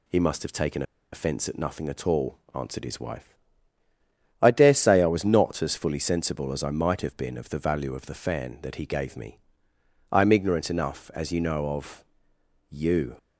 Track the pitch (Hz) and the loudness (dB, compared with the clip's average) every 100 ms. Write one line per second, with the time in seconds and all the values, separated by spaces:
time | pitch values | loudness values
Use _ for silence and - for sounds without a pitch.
0 | _ 90 85 - - - 78 73 67 _ | _ 2 2 0 -8 -4 -2 -2 -8 _
1 | _ - 82 67 - - 78 - 78 69 | _ -6 -4 -2 -6 -4 -6 -6 -8 -4
2 | 92 80 64 - _ - 64 - 117 - | 0 0 -2 -8 _ -10 -8 -8 -10 -10
3 | 117 113 _ _ _ _ _ _ _ _ | -10 -12 _ _ _ _ _ _ _ _
4 | _ _ _ _ 120 120 143 139 - 95 | _ _ _ _ 4 8 8 8 6 6
5 | 87 82 101 110 90 - 78 - 82 71 | 4 2 4 4 4 0 -4 -2 -2 -2
6 | - 85 - 71 67 69 73 76 85 90 | -2 0 -2 -4 -6 -4 -4 0 0 0
7 | 71 - 64 62 60 78 78 76 67 65 | -4 -6 -8 -8 -8 -4 -2 -2 -4 -8
8 | - - - 80 64 62 65 - 73 73 | -10 -8 -4 -4 -6 -10 -10 -10 -6 -4
9 | 67 64 55 - _ _ _ _ _ _ | -6 -10 -14 -16 _ _ _ _ _ _
10 | _ 98 101 107 95 82 - 85 71 - | _ 4 6 6 4 -2 -2 -4 -4 -6
11 | - - 80 85 82 76 73 73 - - | -12 -8 -4 -2 -2 -2 -4 -6 -8 -18
12 | _ _ _ _ _ _ _ 71 80 87 | _ _ _ _ _ _ _ -4 0 0
13 | 65 - _ | 0 -10 _